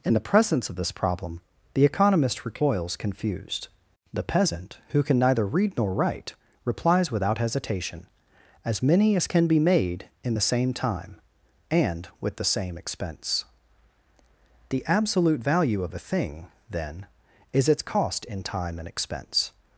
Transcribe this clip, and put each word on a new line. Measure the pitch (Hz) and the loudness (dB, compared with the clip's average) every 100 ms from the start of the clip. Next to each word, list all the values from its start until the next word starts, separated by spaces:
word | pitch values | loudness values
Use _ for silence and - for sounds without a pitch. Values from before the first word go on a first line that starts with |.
In | - | 2
the | 110 - | 0 4
presence | 202 220 147 - | 4 4 0 -2
of | 87 | -4
this | 90 | -6
problem, | - 92 90 85 85 _ _ _ | -2 -2 -2 -6 -10 _ _ _
the | - | 2
economist | 143 - 202 190 127 - | 2 6 4 4 2 -2
recoils | 117 - 147 101 85 - | -8 -2 0 0 -4 -4
confused; | 104 95 110 90 90 - - _ _ _ _ | -4 -2 -4 -4 -8 -10 -12 _ _ _ _
the | - | -6
peasant | - 175 202 85 92 - _ | 0 2 2 -2 -12 -20 _
who | 147 | -2
can | 139 127 | 2 4
neither | 127 123 | 4 2
read | 101 151 208 - | 0 0 0 0
nor | 101 | -2
write | 95 170 - - - _ _ | 0 -2 -2 -10 -18 _ _
replies | - 113 170 180 180 | -6 0 2 2 2
without | 110 98 110 | 0 0 0
hesitation: | 117 139 - 95 - 82 - _ _ _ _ _ | -2 -2 -4 -6 -6 -12 -18 _ _ _ _ _
"As | 120 110 | -4 0
many | 131 180 214 | 2 4 4
as | 196 - | 2 2
can | 175 | 2
be | 165 160 | 4 4
made | 160 180 90 90 - _ | 4 4 2 -4 -10 _
in | 123 | -4
the | 110 - | -2 0
same | 120 127 | 0 0
time, | 123 123 90 87 92 _ _ _ _ _ | 0 -2 -2 -8 -18 _ _ _ _ _
and | 170 113 85 87 _ | 0 2 -2 -10 _
with | 113 - | -6 -4
the | |
same | 104 - 92 85 | -4 -2 -4 -6
expense." | - - 87 76 - - - _ _ _ _ _ _ _ _ _ _ _ _ | -10 -8 -8 -8 -8 -8 -8 _ _ _ _ _ _ _ _ _ _ _ _
The | 131 | -4
absolute | - 190 214 185 170 151 | 2 2 2 2 2 2
value | 120 170 147 101 | 2 2 2 0
of | 90 | -2
a | 90 | -6
thing, | - 185 92 78 85 _ _ | -4 -2 -2 -6 -14 _ _
then, | 87 76 85 98 _ _ _ _ | -6 -6 -10 -16 _ _ _ _
is | 139 135 | 0 2
its | 147 | 0
cost | - - 107 - | 0 -2 -2 -4
in | - 98 | -8 -8
time | - 95 87 82 | -6 -6 -6 -6
and | 80 | -10
expense. | - - 71 - - - _ _ | -8 -6 -8 -4 -4 -4 _ _